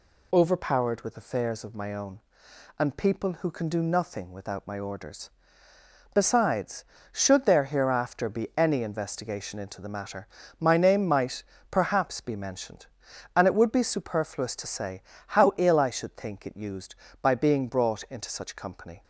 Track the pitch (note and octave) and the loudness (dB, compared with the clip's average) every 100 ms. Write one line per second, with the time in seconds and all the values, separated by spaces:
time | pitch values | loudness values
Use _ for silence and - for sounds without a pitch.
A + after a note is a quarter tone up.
0 | _ _ _ F#3 E3+ F3+ - C3 A#2+ A2+ | _ _ _ 4 4 2 0 0 2 -2
1 | A2+ - - B2+ A#2 A2 G#2+ A2 G2+ G#2 | -8 -12 -6 -2 -2 -4 -8 -8 -6 -6
2 | G2+ F#2+ _ _ - - - - D3 - | -8 -12 _ _ -20 -20 -20 -4 -2 0
3 | G3 F#3+ F#3+ E3+ F3 - E3 E3+ E3 F3 | -2 0 -4 -4 -8 -4 -4 -2 0 0
4 | E3+ - F2+ F#2 G2+ G2 - G2+ G2+ G2 | -2 -10 -10 -12 -6 -6 -6 -6 -6 -8
5 | D#2 - - _ _ _ - - _ - | -10 -14 -20 _ _ _ -20 -20 _ -20
6 | _ G#3 G3 A#3+ G3 A2 F#2+ - _ - | _ 0 2 2 2 0 -4 -14 _ -20
7 | - - - C4+ - E3 C3+ C#3+ C3 B2+ | -14 -2 4 4 6 4 4 0 2 0
8 | B2 - A#2 A2+ A2 - D#3+ C#3 A2 G#2+ | -2 -4 -6 -4 -4 0 2 2 -2 -4
9 | G2+ - A2 G2+ - G#2 G2 - G2+ G#2 | -6 -8 -6 -6 -6 -10 -10 -10 -8 -8
10 | G2 F#2+ - - - _ D#3+ E3 F#3 G3+ | -8 -12 -16 -20 -20 _ 4 6 6 4
11 | F#3 C#3+ C3 - - - _ F#3+ E3 G3+ | 4 2 0 -6 -14 -20 _ 0 2 0
12 | D#3+ - - G#2+ G2 F#2 - - - _ | -2 -8 -8 -8 -8 -10 -14 -16 -20 _
13 | - - - - F#3 F#3 A3+ B3+ A#3+ - | -20 -20 -2 4 4 6 4 4 0 -4
14 | - E3 D#3 - B2 - - - G2 F#2+ | -2 -4 -2 -4 -6 -6 -10 -8 -8 -8
15 | _ - - G3+ G3 - F3+ D#3 C3+ - | _ -20 -2 4 4 6 4 4 2 -2
16 | A2+ - A2+ F#2+ F#2+ - G#2 F#2+ - - | -10 -8 -10 -8 -12 -8 -8 -8 -12 -20
17 | - - C3+ B2 D3+ C#3+ B2+ B2+ A#2 G#2+ | -20 -2 0 2 2 2 2 2 2 0
18 | - A#2+ - - - - G2 F2 F2+ F2 | -10 -12 -12 -10 -10 -10 -12 -12 -16 -18